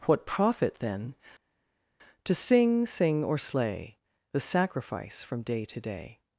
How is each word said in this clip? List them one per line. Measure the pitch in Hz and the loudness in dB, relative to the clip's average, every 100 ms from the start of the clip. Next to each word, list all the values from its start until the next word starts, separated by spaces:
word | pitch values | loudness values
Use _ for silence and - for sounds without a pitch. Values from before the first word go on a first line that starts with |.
| - | 2
What | 147 | 0
profit, | - - 208 240 110 - | 0 0 2 2 -2 0
then, | 117 98 117 - - - _ _ _ _ _ _ - _ | -6 -4 -8 -12 -20 -20 _ _ _ _ _ _ -20 _
to | - | -2
sing | 185 - 247 233 233 - | -2 4 6 6 4 0
sing | - 170 151 | 2 2 2
or | 143 151 | 0 -2
slay | - 135 113 90 95 _ _ _ _ | -2 -2 -2 -4 -10 _ _ _ _
The | 139 | -4
sacrifice | - 180 180 131 - 110 98 - | 0 0 0 -2 -6 -8 -8 -14
from | - 120 | -8 -6
day | 113 117 107 | -4 -4 -4
to | 117 | -8
day? | 110 92 113 - _ | -8 -8 -10 -16 _